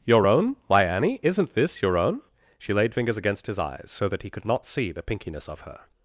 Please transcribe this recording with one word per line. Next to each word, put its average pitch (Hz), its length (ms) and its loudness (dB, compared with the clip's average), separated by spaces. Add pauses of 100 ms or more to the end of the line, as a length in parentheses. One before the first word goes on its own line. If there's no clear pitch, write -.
Your 113 220 6
own? 185 300 4 (120)
Why, 98 160 6
Annie, 113 380 0
isn't 185 320 0
this, - 280 0
your 90 160 2
own?'' 147 240 0 (360)
She - 140 -8
laid 107 220 0
fingers 117 260 -2
against 98 300 -4
his 101 100 -6
eyes 73 320 -6
so - 180 -4
that 95 140 -4
he 101 80 -12
could - 140 -14
not 113 220 -2
see 107 260 -4
the 82 100 -10
pinkiness 80 460 -8
of 76 120 -14
her. - 260 -18 (180)